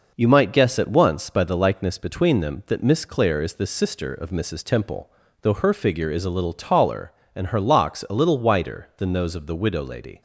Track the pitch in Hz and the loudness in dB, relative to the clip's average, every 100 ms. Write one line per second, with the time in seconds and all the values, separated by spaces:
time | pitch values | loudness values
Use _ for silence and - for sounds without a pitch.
0 | _ - 117 143 101 139 123 - - 131 | _ 0 6 6 6 4 2 2 2 4
1 | 135 73 - - 87 90 95 98 92 - | 4 2 -4 -2 0 2 2 2 -4 -4
2 | - - 175 123 76 71 - - 120 160 | -10 0 2 2 0 -6 -6 -2 2 2
3 | - - 98 76 80 - 101 - 208 - | 0 0 0 0 -4 -4 -6 -2 -4 -4
4 | 69 65 82 87 - 78 - 117 101 50 | -8 -8 -6 -6 -6 -8 -2 -2 -2 -10
5 | - _ _ _ 107 101 190 208 113 82 | -12 _ _ _ -2 2 0 0 -2 0
6 | 78 80 92 90 85 - - 180 98 52 | -2 -2 -2 -2 -4 -6 0 2 2 -2
7 | 50 _ _ - 95 110 101 147 78 - | -12 _ _ -8 -4 -2 4 4 2 -6
8 | - 104 170 139 113 98 71 53 - _ | -6 0 0 2 2 2 0 -10 -16 _
9 | 95 90 87 85 76 82 107 82 67 62 | -2 0 -2 -6 -8 -4 -2 -2 -6 -12
10 | 60 50 | -14 -18